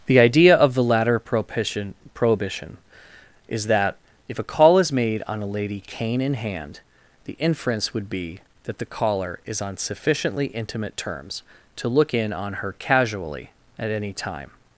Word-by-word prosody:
The 130 -1 +7
idea 160 +10 +9
of 145 -5 +5
the 125 0 +2
latter 115 0 +3
prohibition 110 -3 -3 0.2
prohibition 105 -5 -1 0.7
is 110 -1 -4
that, 105 -3 +2 0.3
if - - -9
a - - -4
call 160 +4 +7
is 170 -6 +2
made 115 -4 0
on 105 0 -6
a 100 - -6
lady 105 -1 -5
cane 115 +3 -3
in 140 +2 -1
hand, 95 - -8 0.4
the - - -11
inference 135 -10 -1
would 105 -3 -5
be 90 -2 -8 0.2
that - - -9
the - - -5
caller 95 -5 -3
is 110 -2 -4
on 100 -2 -7
sufficiently 140 - -1
intimate 110 -3 -8
terms - - -7 0.3
to - - -4
look 145 +1 +2
in 110 -2 -1
on 100 +1 -7
her 100 +1 -7
casually 105 - 0 0.3
at 110 - -4
any 105 -2 -4
time. - - -8
110 Hz, 165 wpm, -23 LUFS, 100-125 Hz, 0.7 s, idea